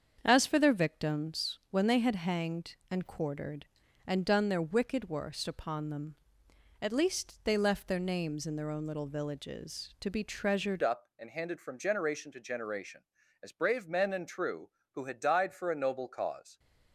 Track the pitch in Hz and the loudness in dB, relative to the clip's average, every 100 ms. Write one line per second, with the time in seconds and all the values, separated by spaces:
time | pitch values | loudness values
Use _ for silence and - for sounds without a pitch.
0 | _ - - 254 - 302 285 208 156 _ | _ -4 6 6 8 6 6 6 2 _
1 | 151 151 156 - - - _ 190 208 247 | -2 0 -2 -6 -8 -8 _ 2 4 4
2 | 240 202 170 175 165 165 - - _ 190 | 4 0 0 0 -2 -4 -8 -18 _ -4
3 | - - 151 143 147 147 - _ _ _ | -4 -4 -4 -2 -8 -8 -14 _ _ _
4 | - 190 180 202 208 180 160 214 247 262 | -2 0 4 2 4 0 2 0 0 -4
5 | 226 151 139 - - - - 156 151 147 | -4 -6 -6 -6 -8 -6 -6 -4 -4 -6
6 | 151 151 _ _ - - - - 208 240 | -8 -12 _ _ -20 -20 -20 -6 -2 2
7 | 359 - - - - 214 202 196 - 185 | 2 0 -8 -4 0 4 4 2 0 -2
8 | 185 180 165 151 160 151 151 151 156 147 | 0 0 -2 -2 -4 -4 -2 -4 -4 -4
9 | 143 147 147 143 - 127 156 - - - | -4 -4 -4 -6 -8 -10 -10 -10 -12 -6
10 | 202 214 208 - 202 202 196 185 127 123 | -4 -2 -4 -2 2 2 0 2 2 2
11 | _ _ 117 143 170 165 - 127 185 208 | _ _ -10 -6 -4 -6 -8 -4 -2 2
12 | 156 147 151 131 117 120 110 101 90 73 | 0 -2 -8 -14 -6 -4 -2 -4 -6 -16
13 | _ _ _ _ - - 180 247 170 175 | _ _ _ _ -20 -2 0 0 -2 0
14 | 202 190 156 - 160 82 - _ _ - | 0 0 -6 -4 -2 -4 -10 _ _ -8
15 | 131 120 143 170 190 - 180 151 135 131 | -6 -2 2 2 2 -2 -4 0 0 0
16 | 127 - 90 67 - - _ _ _ | -8 -2 -4 -4 -16 -20 _ _ _